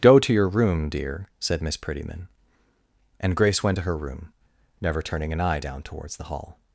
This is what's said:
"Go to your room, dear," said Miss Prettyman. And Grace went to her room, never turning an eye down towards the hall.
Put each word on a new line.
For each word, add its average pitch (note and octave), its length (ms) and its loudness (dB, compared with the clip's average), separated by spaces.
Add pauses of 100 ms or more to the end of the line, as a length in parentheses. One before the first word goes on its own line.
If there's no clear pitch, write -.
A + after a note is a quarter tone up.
"Go C3 160 10
to C3+ 160 4
your G2+ 160 4
room, F2+ 400 0
dear," D2 400 -8 (100)
said E2 220 -4
Miss D#2+ 160 -4
Prettyman. D#2 500 -10 (920)
And F#2 160 0
Grace G#2 260 2
went F#2+ 160 0
to F2+ 40 -4
her E2+ 160 -4
room, D2+ 340 -10 (480)
never D#2+ 220 -2
turning D#2 320 -6
an D#2+ 60 -4
eye E2+ 200 -2
down C#2 260 -10
towards D2+ 340 -14
the - 80 -14
hall. - 340 -12 (140)